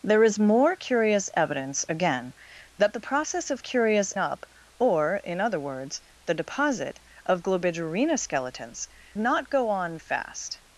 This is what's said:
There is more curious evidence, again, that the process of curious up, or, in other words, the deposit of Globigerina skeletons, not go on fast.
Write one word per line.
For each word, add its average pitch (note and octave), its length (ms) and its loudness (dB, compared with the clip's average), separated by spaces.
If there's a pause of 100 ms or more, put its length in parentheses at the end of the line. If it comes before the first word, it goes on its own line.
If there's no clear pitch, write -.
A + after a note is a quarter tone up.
There G#3+ 200 6
is G#3+ 160 4
more A#3 360 6
curious A3 600 2
evidence, C#3 540 0
again, D3 440 -2 (440)
that D#4 160 2
the A#3 80 -8
process D4+ 500 -4
of C4 120 -6
curious G#3+ 580 0
up, D3+ 280 -4 (320)
or, F3+ 460 2
in F3 160 -6
other G3+ 200 -2
words, C3+ 420 -8 (240)
the E3+ 80 -2
deposit F3 680 -2 (260)
of F#3 160 0
Globigerina F3+ 760 0
skeletons, B2+ 680 -6 (300)
not C4+ 320 0
go B3+ 180 0
on F3+ 300 -2
fast. - 600 -8 (180)